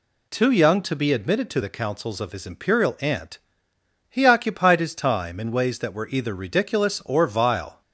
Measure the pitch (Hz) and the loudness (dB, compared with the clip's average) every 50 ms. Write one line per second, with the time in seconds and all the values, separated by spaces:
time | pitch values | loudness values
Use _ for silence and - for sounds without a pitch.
0 | _ _ _ _ _ _ - - 214 269 254 196 156 151 180 202 180 - 160 139 | _ _ _ _ _ _ -2 0 2 4 6 6 6 6 6 4 0 -4 -4 -2
1 | 147 147 139 113 92 135 196 240 254 - - 139 101 95 - - 113 104 104 - | 0 0 0 0 0 -2 -2 -2 -2 -2 -4 -4 -4 -4 -6 -4 -4 -4 -4 -6
2 | - 117 104 - 110 87 - 95 - 92 87 _ - 180 214 240 208 135 - - | -8 -10 -6 -6 -8 -8 -8 -12 -12 -12 -12 _ -2 0 2 2 2 0 0 -2
3 | - 147 135 87 80 - - - _ _ _ _ _ _ _ _ _ _ _ _ | -4 -4 -4 -4 -6 -14 -20 -20 _ _ _ _ _ _ _ _ _ _ _ _
4 | _ _ _ 262 269 262 240 226 - 226 185 - 180 180 175 160 165 - - - | _ _ _ 4 6 6 6 4 2 -6 -4 2 4 4 4 4 2 -6 -6 -2
5 | - 135 113 95 87 85 85 95 113 113 113 123 127 127 117 - - 107 90 107 | -2 0 0 0 -2 -6 -8 -6 -6 -2 0 0 0 0 -2 -4 -6 -6 -6 -8
6 | 110 - 135 131 113 113 101 90 95 90 - 180 202 - - 208 202 202 - - | -8 -4 -4 -4 -4 -4 -6 -6 -8 -2 0 0 0 0 0 0 0 0 -2 -6
7 | - - 131 156 170 131 101 113 117 123 117 92 76 - - _ _ _ | -6 -2 2 2 2 2 2 2 2 2 2 -2 -4 -10 -16 _ _ _